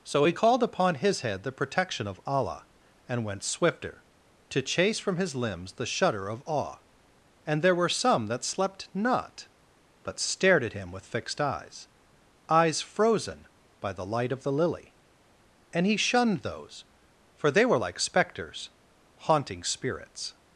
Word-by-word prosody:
So 145 -1 +3
he 170 - +5
called 235 +8 +4
upon 185 -5 +2
his 200 -1 +1
head 95 -1 -4
the 135 - -5
protection 140 - -2
of 95 -3 -10
Allah, 135 -4 -2 0.4
and 120 -2 -3
went 100 -1 -8
swifter, - - -1 0.5
to 135 - 0
chase 175 - +2
from 200 -4 -2
his 185 -5 -2
limbs 95 -7 -5
the - - -6
shudder 95 -2 +1
of 115 +5 -8
awe; - - -4 0.7
and 150 +1 -1
there 185 0 +6
were 175 -1 +2
some 245 - +3
that 120 +2 -4
slept 195 0 -2
not, 240 +6 -2 0.5
but - - -9
stared 190 - +5
at 110 - -4
him 95 -3 -10
with 95 +1 -13
fixed - - -5
eyes, - - -5 0.6
eyes 160 -1 +5
frozen 215 -1 0 0.3
by - - -5
the 90 - -9
light 120 +6 -2
of 135 0 -5
the 140 - -1
Lily, 160 +3 -1 0.8
and 170 +2 +2
he 210 +1 +3
shunned 235 -2 +4
those, 105 -4 -11 0.5
for - - +1
they - - +6
were - - +4
like - - -5
spectres, - - -1 0.5
haunting 125 - 0
spirits. - - -5
150 Hz, 160 wpm, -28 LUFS, 115-190 Hz, 0.8 s, there